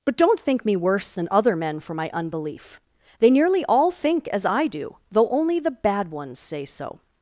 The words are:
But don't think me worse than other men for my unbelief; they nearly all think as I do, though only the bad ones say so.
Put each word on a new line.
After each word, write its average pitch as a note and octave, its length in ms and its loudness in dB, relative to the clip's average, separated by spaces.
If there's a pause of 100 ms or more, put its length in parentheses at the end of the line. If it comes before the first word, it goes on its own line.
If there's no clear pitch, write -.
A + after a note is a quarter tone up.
But C4 120 0
don't F#4+ 220 4
think C4 260 -2
me G#3 100 2
worse F#3+ 360 0
than E3+ 180 -4
other G#3 260 2
men D#3 240 -4
for E3 140 -12
my D#3+ 200 -6
unbelief; D#3+ 640 -8 (400)
they A3+ 100 8
nearly E4 360 4
all C#4+ 260 4
think D#4+ 380 -2
as G3 180 -2
I A#3+ 220 2
do, D3 300 -8 (140)
though A3 180 4
only D#4+ 300 0
the D4+ 120 0
bad G3+ 400 -2
ones C#3+ 280 -8
say C#3+ 260 -4
so. - 340 -8 (220)